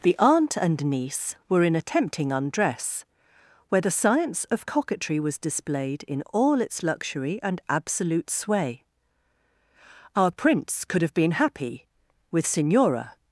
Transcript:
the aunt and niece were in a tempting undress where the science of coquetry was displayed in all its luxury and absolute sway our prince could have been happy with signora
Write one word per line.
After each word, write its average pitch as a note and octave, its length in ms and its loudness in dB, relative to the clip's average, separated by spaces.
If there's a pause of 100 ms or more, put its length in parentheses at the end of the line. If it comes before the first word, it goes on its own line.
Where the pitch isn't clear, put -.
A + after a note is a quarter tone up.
the F3+ 140 4
aunt D4+ 400 4
and D#3+ 260 0
niece C3+ 520 -2 (120)
were F3+ 140 4
in E3+ 140 4
a D#3+ 60 0
tempting D#3+ 500 -2
undress C#3 720 -2 (640)
where F#3+ 160 2
the F#3+ 60 0
science B3 540 2
of - 220 -4
coquetry F3+ 540 -2
was D3+ 180 -4
displayed C#3+ 640 -6
in C#3 280 -6
all C4 300 2
its - 220 -6
luxury D#3 600 -4
and F#3+ 240 -2
absolute D#3+ 640 -2
sway F3+ 560 -2 (1300)
our F#3 160 4
prince - 540 0
could E3+ 160 0
have E3 120 0
been E3 180 2
happy D3 540 -4 (460)
with E3 160 0
signora D#3 720 2 (140)